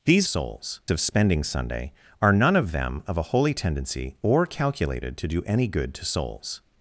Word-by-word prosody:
These 185 +5 +6
souls 80 - -4
of 80 - +1
spending 90 -3 +3
Sunday 65 -1 -5 0.3
are 105 -1 +8
none 120 - +6
of 90 - +3
them 65 -1 -4
of 100 -4 -5
a - - +2
holy 130 - +2
tendency, 65 - -4
or 145 +12 +4
calculated 75 - -3
to - - -5
do 85 +3 -2
any 115 +3 +1
good 65 -8 -3
to - - -10
souls. - - -4
85 Hz, 185 wpm, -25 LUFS, -, 0.3 s, are